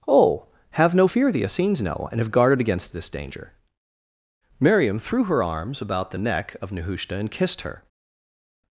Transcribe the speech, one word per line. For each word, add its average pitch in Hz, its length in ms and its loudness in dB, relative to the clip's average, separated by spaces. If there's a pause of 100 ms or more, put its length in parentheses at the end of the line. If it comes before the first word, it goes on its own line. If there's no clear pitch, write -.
Oh! 247 400 4 (240)
have 170 240 2
no 185 120 6
fear, 240 280 2
the 117 100 0
Essenes 180 400 -2
know - 280 -4
and 113 100 -2
have 110 100 -2
guarded 127 300 4
against 101 320 -2
this 85 160 -8
danger." - 460 -10 (1040)
Miriam 139 360 4
threw 233 280 -2
her 151 180 2
arms 85 380 -4
about 95 300 -4
the 92 80 -8
neck 95 440 -4
of 98 100 -10
Nehushta 90 460 -6
and 107 140 -6
kissed - 320 -4
her. - 200 -12 (920)